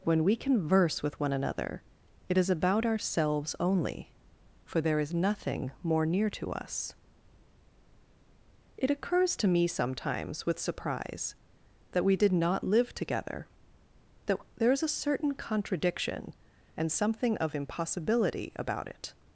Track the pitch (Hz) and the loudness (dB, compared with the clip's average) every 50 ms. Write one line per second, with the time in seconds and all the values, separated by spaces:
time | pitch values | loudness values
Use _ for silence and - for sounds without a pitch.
0 | - 170 165 160 156 185 220 - - 269 269 214 160 151 185 190 180 156 - - | 2 2 2 4 4 4 2 2 2 2 2 2 4 4 6 6 6 4 2 -2
1 | - 147 - - 147 143 139 135 139 135 - - 58 - - - _ - - _ | -4 -4 -2 -2 -2 0 0 0 0 -2 -2 -2 -4 -4 -6 -8 _ -18 -20 _
2 | - - - - - - 180 185 180 180 185 156 175 180 196 220 226 226 220 214 | -20 -20 -20 -20 -2 2 4 4 6 4 2 2 4 2 2 2 2 0 0 0
3 | - - - 180 156 151 151 147 147 - - - 180 180 196 185 139 80 - - | -2 -2 0 2 2 4 2 0 0 -4 -4 0 2 2 4 2 2 0 -4 -6
4 | - - - - - - - - - - - - - - - 165 147 160 156 151 | -12 -14 -18 -20 -20 -20 -20 -20 -20 -20 -20 -20 -20 -2 -2 0 2 2 2 2
5 | 151 147 170 170 175 202 214 - - - 117 92 - 143 - - - 165 160 160 | 0 0 0 0 0 0 0 -2 -4 -4 -2 -2 -4 -6 -8 -6 -2 0 0 2
6 | 156 160 170 196 220 208 - - - 90 - - - - - - - - - - | 2 2 0 0 0 -2 -2 -4 -6 -6 -6 -8 -8 -8 -8 -8 -8 -8 -12 -16
7 | - - - - _ - - - - - _ - _ - _ - - - - - | -20 -20 -20 -20 _ -20 -20 -20 -20 -20 _ -20 _ -20 _ -20 -20 -20 -20 -20
8 | - _ - _ - - - - - - - - _ - - - 277 254 285 - | -20 _ -20 _ -20 -20 -20 -20 -20 -20 -20 -20 _ -20 -4 -2 0 0 0 -2
9 | - - 349 359 370 349 - - - 190 175 175 175 170 - - 131 127 131 - | -2 0 2 2 2 2 0 0 2 2 4 4 2 2 0 -2 -2 -2 -2 -4
10 | - 151 127 - 78 - - - - 170 165 - - - - - - 160 135 - | -4 -4 -4 -4 -4 -6 -8 -4 -4 -4 -4 -2 -4 -6 -6 -4 -4 -4 -4 -4
11 | - - - - - - - _ - _ - - - - - _ - _ - 180 | -6 -8 -8 -8 -8 -10 -10 _ -20 _ -20 -20 -20 -20 -20 _ -20 _ -2 2
12 | 180 196 190 180 208 202 185 170 165 170 190 - - 185 196 233 247 - - - | 2 2 4 4 4 4 4 4 2 2 0 0 0 2 2 2 2 0 -4 -8
13 | - - 127 110 - - - - 151 - - - - - - - - _ - - | -4 -4 -4 -4 -4 -6 -8 -8 -10 -12 -18 -20 -20 -20 -20 -20 -20 _ -20 -20
14 | - - - - - - 196 - - - - - 220 240 269 277 320 302 - - | -20 -20 -20 -10 -2 -2 -2 -2 -2 -16 -4 2 4 4 4 4 0 -2 -2 -2
15 | - 285 294 - - 285 269 - - - 220 208 202 - 196 156 - 180 - - | 0 -2 0 2 0 -2 -2 -2 -4 -2 -2 -2 0 -2 -2 0 0 -2 -2 -2
16 | - - - - - - - _ - - _ - - _ - - 165 160 - - | -6 -4 -4 -6 -8 -12 -14 _ -20 -20 _ -20 -20 _ -4 -4 -2 -2 0 0
17 | 208 214 220 - - 233 220 - - 156 - 143 143 - - - 165 - - 175 | 0 0 0 0 0 -2 0 0 -2 -4 -2 -4 -6 -6 -6 -6 -6 -4 -6 -4
18 | 156 175 226 240 214 151 - - - - - - - - 107 - - - - - | -2 0 2 2 2 0 0 -4 -8 -8 -8 -8 -4 -4 -4 -4 -6 -8 -10 -12
19 | - - - _ _ - _ | -14 -16 -16 _ _ -20 _